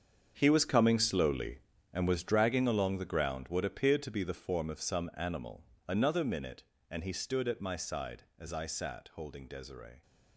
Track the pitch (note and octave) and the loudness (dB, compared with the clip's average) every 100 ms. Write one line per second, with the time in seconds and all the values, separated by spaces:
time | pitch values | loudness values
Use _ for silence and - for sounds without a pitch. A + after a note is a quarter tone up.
0 | _ _ _ - C#3+ D#3 - B2+ A2+ A2+ | _ _ _ 2 6 6 6 6 6 4
1 | - F#2 D#2 C2+ A1+ A#1+ _ _ _ F2+ | 2 4 4 2 -4 -8 _ _ _ -2
2 | F2+ F2 - G#2+ A2+ B2+ B2+ G#2+ F#2+ F#2+ | 2 0 2 4 4 2 2 2 0 -2
3 | F#2 E2 C#2+ C2 B1+ F2+ F#2+ - C3+ D3 | -2 0 0 -2 -2 -2 -2 0 2 2
4 | B2 G#2 F2+ F2 - F2+ D#2 D#2 - F2 | 0 -4 -4 -4 -2 -2 -2 -6 -4 -4
5 | E2+ - F2 E2 A#1 G#1 - - - G2 | -4 -6 -4 -4 -8 -14 -20 -18 -4 0
6 | C3+ E3+ C#3+ D#2+ C2 - _ _ _ E2 | 2 0 -2 -4 -6 -14 _ _ _ -8
7 | F#2 F#2 - C3 B2 A2+ F#2+ F2 - D2 | -6 -6 -4 -2 -2 -4 -4 -6 -6 -6
8 | B1+ A#1+ _ _ E2+ E2 D#2+ - D#2+ A#1 | -6 -10 _ _ -8 -6 -6 -6 -6 -8
9 | - - D2+ C#2+ C2 C#2 C2+ B1+ A1+ B1+ | -14 -12 -10 -10 -12 -12 -12 -14 -16 -20
10 | _ _ _ | _ _ _